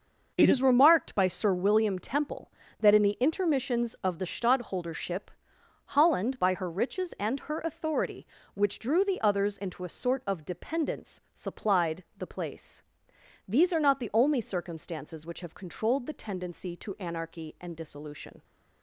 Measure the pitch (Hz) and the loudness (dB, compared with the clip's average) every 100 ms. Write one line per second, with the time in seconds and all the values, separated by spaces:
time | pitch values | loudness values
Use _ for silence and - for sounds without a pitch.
0 | _ _ _ - 180 247 262 247 285 330 | _ _ _ 4 6 6 4 8 8 6
1 | - - 185 - 208 180 190 214 214 185 | 2 0 0 2 0 2 4 4 2 -2
2 | - 277 302 151 - _ - _ 208 214 | -2 -2 -2 -6 -10 _ -20 _ 6 6
3 | 202 - 277 311 359 277 - 240 240 - | 4 4 0 2 0 0 0 -2 -2 -2
4 | 190 165 185 - 233 254 226 185 170 156 | -4 -2 -6 -2 2 0 0 -6 -4 -8
5 | - 180 - - _ _ _ _ _ 285 | -4 -6 -6 -20 _ _ _ _ _ 4
6 | 330 196 220 262 185 185 180 170 240 - | 4 4 0 0 0 0 -4 -2 -2 -2
7 | 359 - 208 269 - 311 330 - 320 294 | -6 -4 -4 -4 -6 -6 -6 -4 -2 -2
8 | 180 117 - - _ - 202 - 175 285 | -2 -6 -16 -20 _ -2 -2 -2 -2 0
9 | 381 185 208 196 202 202 196 - 180 - | 0 0 0 2 -2 -2 -8 -6 -8 -4
10 | 247 262 - 180 151 175 - 330 254 151 | -2 -2 -2 -6 -6 -8 -4 -4 -2 -4
11 | - - _ - 196 - 214 190 165 165 | -8 -10 _ -8 -8 -4 0 2 2 -4
12 | _ _ 185 - 160 143 - - _ _ | _ _ -8 -4 -6 -6 -10 -12 _ _
13 | _ _ - - - 226 349 330 294 269 | _ _ -20 -20 -2 2 4 4 2 2
14 | 247 226 285 285 - 180 170 165 - 156 | 0 2 4 2 0 -4 -4 -8 -6 -6
15 | 156 160 151 160 170 - 180 - 220 269 | -6 -10 -10 -8 -10 -10 -12 -4 0 0
16 | 247 311 - 190 175 170 185 175 - 185 | -4 -10 -6 -6 -6 -6 -8 -8 -8 -6
17 | 175 170 160 - 156 - 175 160 156 143 | -6 -6 -8 -8 -12 -10 -12 -8 -8 -8
18 | 151 147 - - _ _ _ _ | -10 -10 -14 -16 _ _ _ _